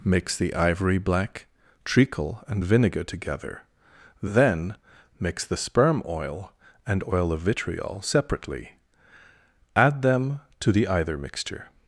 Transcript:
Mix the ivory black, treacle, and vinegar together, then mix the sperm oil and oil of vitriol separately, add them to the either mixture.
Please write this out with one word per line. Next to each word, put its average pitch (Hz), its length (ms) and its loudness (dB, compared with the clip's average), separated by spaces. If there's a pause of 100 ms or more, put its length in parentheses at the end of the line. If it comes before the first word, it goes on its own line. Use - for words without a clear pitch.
Mix 90 340 0
the - 160 -2
ivory 90 440 2
black, 95 500 -2 (380)
treacle, 110 640 0
and 98 160 -2
vinegar 92 440 2
together, - 580 -8 (600)
then 101 540 2 (420)
mix - 260 -4
the - 120 -4
sperm 143 500 2
oil 78 460 -8 (340)
and 95 160 0 (100)
oil 87 200 2
of 80 80 -2
vitriol 90 640 -4
separately, - 680 -2 (1000)
add 135 280 4
them 131 380 2 (200)
to 107 120 2
the 98 140 4
either 82 320 0
mixture. - 500 -10 (200)